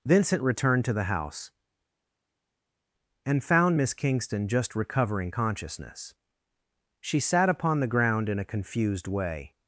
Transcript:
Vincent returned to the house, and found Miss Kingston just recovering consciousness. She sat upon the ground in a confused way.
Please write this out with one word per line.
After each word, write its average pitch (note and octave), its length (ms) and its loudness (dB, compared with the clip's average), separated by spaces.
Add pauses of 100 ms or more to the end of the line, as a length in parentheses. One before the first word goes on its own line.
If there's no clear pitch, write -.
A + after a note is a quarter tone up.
Vincent F3 380 4
returned B2+ 420 2
to B2 100 0
the G#2 100 0
house, E2+ 480 -6 (1700)
and C#3 180 0
found E3+ 340 4
Miss C3+ 180 0
Kingston A2+ 520 -2
just A#2 300 -2
recovering G#2 560 -2
consciousness. E2+ 840 -6 (880)
She D3 200 -2
sat F#3 280 2
upon D#3+ 320 0
the C3 60 2
ground A2+ 420 2
in G2+ 100 -2
a G2 60 -4
confused G#2 640 -2
way. E2+ 460 -4 (120)